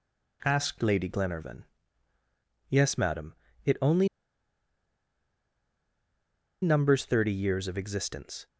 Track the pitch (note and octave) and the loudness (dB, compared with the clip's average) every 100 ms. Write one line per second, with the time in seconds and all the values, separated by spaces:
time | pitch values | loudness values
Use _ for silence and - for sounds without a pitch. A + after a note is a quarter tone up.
0 | _ _ _ _ C#3+ C#3+ - - A2 G2+ | _ _ _ _ -2 -2 -4 -2 0 0
1 | F2+ G2+ F#2 E2+ C2+ B1 - _ _ _ | 0 -4 -4 -4 -10 -16 -20 _ _ _
2 | _ _ _ _ _ _ _ C3+ C#3 - | _ _ _ _ _ _ _ 2 2 0
3 | F#2 D#2+ D#2 - _ _ - C3 C#3 F3 | -2 -2 -8 -18 _ _ -2 2 2 2
4 | F#3+ _ _ _ _ _ _ _ _ _ | 2 _ _ _ _ _ _ _ _ _
5 | _ _ _ _ _ _ _ _ _ _ | _ _ _ _ _ _ _ _ _ _
6 | _ _ _ _ _ _ F3 D3+ C#3+ C#3 | _ _ _ _ _ _ 2 4 4 4
7 | - A#2 G#2 G2 G2 F#2+ F#2+ F#2 F#2+ G2 | 4 2 2 0 0 -2 -4 -6 -6 -6
8 | - D2 - - - | -6 -10 -14 -18 -18